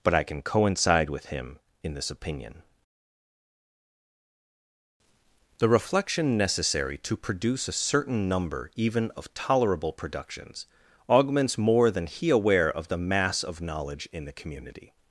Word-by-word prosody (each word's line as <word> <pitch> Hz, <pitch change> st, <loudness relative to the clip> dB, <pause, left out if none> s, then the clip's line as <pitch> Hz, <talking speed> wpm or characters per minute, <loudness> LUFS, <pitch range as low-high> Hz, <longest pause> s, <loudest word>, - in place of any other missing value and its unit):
But -, -, +3 dB
I -, -, +4 dB
can 75 Hz, -2 st, -9 dB
coincide 90 Hz, -4 st, +3 dB
with 70 Hz, -, -8 dB
him 60 Hz, 0 st, -10 dB, 0.2 s
in 80 Hz, -, -6 dB
this 70 Hz, -, -4 dB
opinion. 75 Hz, -4 st, -11 dB, 3.0 s
The 115 Hz, -, +4 dB
reflection 150 Hz, -, +2 dB
necessary 85 Hz, -8 st, +1 dB
to 110 Hz, -, -4 dB
produce 120 Hz, +4 st, -3 dB
a -, -, -6 dB
certain 130 Hz, -8 st, 0 dB
number 90 Hz, -3 st, -4 dB
even 115 Hz, 0 st, -1 dB
of -, -, -14 dB
tolerable 95 Hz, -12 st, +1 dB
productions -, -, -10 dB, 0.4 s
augments 140 Hz, -2 st, +4 dB
more 115 Hz, +1 st, +5 dB
than 95 Hz, -4 st, -5 dB
he 170 Hz, -, -4 dB
aware 100 Hz, -, +4 dB
of 80 Hz, 0 st, -8 dB
the 90 Hz, -, -3 dB
mass 95 Hz, +1 st, 0 dB
of 85 Hz, -2 st, -10 dB
knowledge 75 Hz, -3 st, -7 dB
in 80 Hz, -3 st, -10 dB
the 70 Hz, -, -12 dB
community. 70 Hz, -3 st, -15 dB
95 Hz, 135 wpm, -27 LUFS, 80-115 Hz, 3.0 s, more